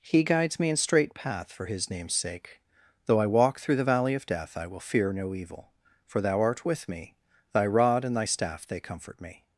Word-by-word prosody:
He 160 -1 +4
guides 165 0 +1
me 165 -2 +2
in 155 - 0
straight 150 0 +4
path - - -7
for - - -10
his 95 -4 -3
name's 85 -3 -6
sake; 85 0 -3 0.4
Though 115 -2 +4
I 105 - +2
walk 120 +5 +4
through 150 - +1
the 135 - +1
valley 130 0 +2
of 135 0 -6
death, 80 -3 -6
I 80 - -7
will 90 +1 -13
fear 100 +1 0
no 95 0 -5
evil, 90 -2 -12 0.3
for - - -3
thou 100 0 +1
art 115 +2 0
with 165 - -3
me, 85 -3 -11 0.4
Thy 105 -1 +3
rod 120 +4 +4
and 125 -1 -2
thy 110 -1 0
staff 105 - -2
they - - -7
comfort - - -13
me. - - -16
110 Hz, 225 wpm, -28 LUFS, 95-135 Hz, 0.4 s, He